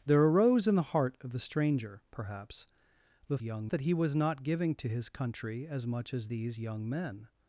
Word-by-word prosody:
There 145 Hz, +1 st, +7 dB
arose 215 Hz, +8 st, +7 dB
in 215 Hz, -, +6 dB
the 180 Hz, -, +5 dB
heart 135 Hz, -5 st, +1 dB
of 130 Hz, -, -10 dB
the 125 Hz, -, -4 dB
stranger 125 Hz, -8 st, -1 dB
perhaps, 105 Hz, -2 st, -10 dB, 0.6 s
the 140 Hz, -, 0 dB
young 110 Hz, -1 st, -6 dB
that -, -, 0 dB
he 170 Hz, +6 st, +2 dB
was 165 Hz, -4 st, +1 dB
not 155 Hz, -2 st, +1 dB
giving 165 Hz, +1 st, 0 dB
to 125 Hz, -, -6 dB
his 115 Hz, 0 st, -3 dB
country 120 Hz, 0 st, -6 dB
as 135 Hz, -6 st, -5 dB
much 120 Hz, +2 st, -4 dB
as 115 Hz, -4 st, -4 dB
these 115 Hz, 0 st, -5 dB
young 110 Hz, -1 st, -6 dB
men. 130 Hz, -, -5 dB
130 Hz, 200 wpm, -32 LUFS, 115-155 Hz, 0.6 s, There